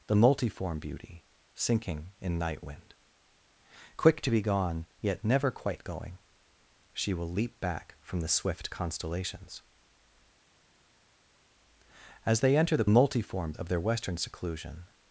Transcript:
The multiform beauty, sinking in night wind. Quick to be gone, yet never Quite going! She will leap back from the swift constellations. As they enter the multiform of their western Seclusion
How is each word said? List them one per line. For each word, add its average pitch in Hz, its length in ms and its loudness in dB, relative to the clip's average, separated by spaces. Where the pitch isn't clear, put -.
The 110 80 2
multiform 104 640 4
beauty, 76 440 -10
sinking 90 540 -2
in 85 200 -2
night 82 240 -4
wind. - 320 -14
Quick - 240 4
to - 100 0
be 113 100 2
gone, 92 460 0
yet 98 240 -2
never 131 280 2
Quite - 320 -6
going! 85 340 -10
She - 220 -4
will 85 160 -4
leap 104 320 -4
back - 380 -6
from 87 220 -4
the 80 60 -4
swift - 420 -4
constellations. - 920 -6
As 113 160 4
they 135 140 6
enter 160 220 4
the 113 120 2
multiform 104 640 4
of 82 140 -6
their 85 140 0
western 101 340 -2
Seclusion 82 720 -8